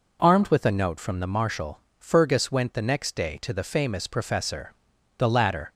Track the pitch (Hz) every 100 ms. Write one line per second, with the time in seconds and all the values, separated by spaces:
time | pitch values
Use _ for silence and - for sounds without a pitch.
0 | _ _ 170 190 202 147 117 98 92 80
1 | - 92 92 104 110 - 78 - _ _
2 | - 170 151 131 - 131 123 - 110 143
3 | - - 82 73 - 92 - 160 139 92
4 | - 123 - 101 - 76 - _ _ _
5 | _ - 120 120 104 90 -